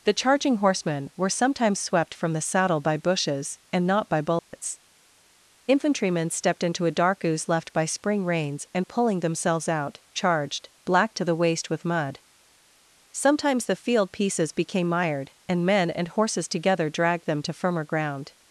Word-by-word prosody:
The 210 - +4
charging 270 +3 +3
horsemen 180 -8 0
were 190 +2 0
sometimes 240 -3 +2
swept 165 -4 0
from 170 -2 -2
the 160 - -2
saddle 180 -1 +2
by 155 0 +1
bushes 155 -4 -1
and 180 0 +1
not 200 +4 +1
by 155 -2 +2
bullets. 170 +2 -4 0.9
Infantrymen 235 - +2
stepped 175 +2 0
into 175 0 -1
a 165 - +3
dark 180 +4 +1
ooze 160 +1 -1
left 165 -1 -1
by 160 -2 +1
spring 205 +4 -1
rains, 155 -5 -2
and 180 0 -2
pulling 230 -7 +1
themselves 165 -1 0
out, 155 -4 -2
charged, 165 -6 0 0.2
black 185 +5 +3
to 185 - -2
the 170 -1 +1
waist 165 -1 +1
with 160 +2 -5
mud. 165 -5 -2 0.9
Sometimes 280 -4 +2
the 190 - 0
field 205 -1 +1
pieces 185 -6 -1
became 175 +1 -1
mired, 155 -6 -1 0.2
and 175 -1 +1
men 190 -4 +4
and 170 +2 -4
horses 215 -3 0
together 185 -3 +1
dragged 170 +2 0
them 155 -3 -1
to 170 - -4
firmer 170 0 -2
ground. 150 -2 -4
175 Hz, 170 wpm, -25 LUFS, 160-195 Hz, 0.9 s, The